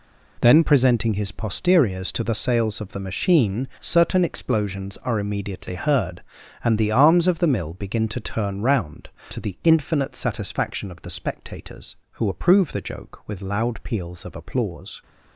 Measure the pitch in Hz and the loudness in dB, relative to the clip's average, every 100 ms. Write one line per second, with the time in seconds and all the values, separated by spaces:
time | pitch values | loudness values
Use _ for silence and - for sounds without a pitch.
0 | _ _ _ - 120 147 160 139 127 120 | _ _ _ 2 6 6 6 4 4 2
1 | 117 101 104 - 107 - - 185 113 92 | 0 0 -2 -2 -4 -2 2 2 2 -2
2 | 92 - 110 110 - 120 113 - 101 98 | -4 -2 0 2 2 2 0 -2 -6 -6
3 | 95 - - 170 107 101 131 - - 170 | -6 -4 2 4 4 0 -4 -2 2 4
4 | 170 185 175 - - 113 104 98 98 - | 4 2 2 0 0 0 0 -4 -4 -4
5 | - 110 101 101 101 95 - 90 151 139 | -2 -2 -2 -4 -4 -8 -8 -4 0 0
6 | 85 82 - - - - 120 107 107 110 | 0 -8 -18 -20 -20 -4 -2 0 2 4
7 | 151 175 170 165 160 113 80 90 98 113 | 6 6 2 2 0 0 -2 -6 -4 -2
8 | 110 123 - - 101 98 113 139 76 73 | 0 -2 -4 -2 -2 -2 0 0 -2 -12
9 | - _ - - 98 - 165 160 - 147 | -18 _ -10 -6 -6 0 4 4 2 -2
10 | 139 - 123 - 101 - 113 - 98 87 | 0 0 0 0 -4 -2 -4 -6 -10 -10
11 | - - 160 - - 87 - - - - | -2 -2 -2 -8 -10 -10 -10 -10 -10 -10
12 | _ - 107 - - 196 180 104 - - | _ -4 -4 0 4 4 2 -4 -6 -10
13 | - - - 98 98 101 120 113 - 107 | -12 -16 -10 -8 -4 -2 -2 -4 -4 -4
14 | 87 87 92 80 - 127 107 80 98 - | -4 -6 -6 -8 -6 -4 -4 -6 -12 -14
15 | _ _ _ | _ _ _